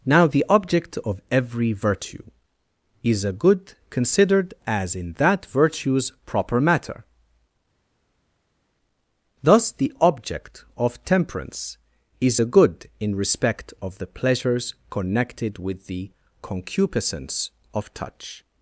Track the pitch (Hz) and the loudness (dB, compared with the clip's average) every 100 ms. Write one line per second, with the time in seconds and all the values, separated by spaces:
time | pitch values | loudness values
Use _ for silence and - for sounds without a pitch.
0 | 123 156 165 139 - 208 185 170 - - | 4 4 4 2 2 2 2 -2 -2 -8
1 | 110 98 _ 127 120 117 117 101 107 95 | -6 -6 _ -2 0 -2 -2 0 0 -2
2 | - - - _ _ _ _ _ _ _ | -6 -14 -18 _ _ _ _ _ _ _
3 | 120 107 101 95 175 196 - - _ - | 0 0 -2 2 2 2 -2 -20 _ -4
4 | 120 - 196 98 90 - - 107 92 92 | 0 2 4 2 0 -8 -4 -4 -4 -6
5 | 87 85 156 196 - 131 156 - 139 135 | -8 0 2 2 -2 2 2 2 -2 0
6 | 127 _ - 107 - 120 151 160 - - | -2 _ -4 -2 0 0 2 0 -2 -14
7 | - _ _ _ _ _ _ _ _ _ | -16 _ _ _ _ _ _ _ _ _
8 | _ _ _ _ _ _ _ _ _ _ | _ _ _ _ _ _ _ _ _ _
9 | _ _ _ _ 135 220 - - 135 - | _ _ _ _ 6 6 4 -4 -4 4
10 | 170 139 - 78 - - - - 120 - | 2 2 -8 -10 -10 -20 -20 -2 -2 -2
11 | - 185 175 87 - - - - _ _ | 0 0 0 -6 -10 -12 -14 -16 _ _
12 | _ _ 127 117 117 196 143 85 - _ | _ _ 0 2 4 6 6 2 -20 _
13 | 107 98 98 - 120 107 - - 95 92 | -4 -2 -2 0 -2 -2 -12 -12 -12 -10
14 | - - 127 127 127 123 - - _ 104 | -12 -2 0 0 0 -2 -4 -14 _ -6
15 | 92 110 123 - 113 101 92 92 - 92 | -2 -2 -2 -4 -8 -6 -8 -8 -8 -8
16 | 95 _ _ _ - 92 - - 196 117 | -8 _ _ _ -8 -8 -6 -2 0 -2
17 | - 76 67 - - _ _ 107 - - | -4 -8 -10 -10 -10 _ _ -8 -8 -12
18 | - _ - - _ _ | -12 _ -20 -20 _ _